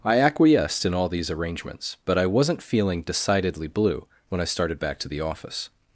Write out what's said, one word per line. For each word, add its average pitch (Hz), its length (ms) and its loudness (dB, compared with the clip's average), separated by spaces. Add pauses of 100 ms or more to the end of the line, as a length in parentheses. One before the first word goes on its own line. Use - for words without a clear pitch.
I 113 160 2
acquiesced 147 640 4
in 90 80 2
all 90 160 0
these 85 200 -4
arrangements, 82 760 -8
but - 120 2
I 92 80 4
wasn't 139 360 2
feeling 95 420 0
decidedly 90 640 -2
blue 98 400 0 (220)
when 90 120 -2
I 87 40 0
started 80 340 -4
back 71 200 -4
to - 80 -8
the 73 140 -6
office. - 480 -8 (260)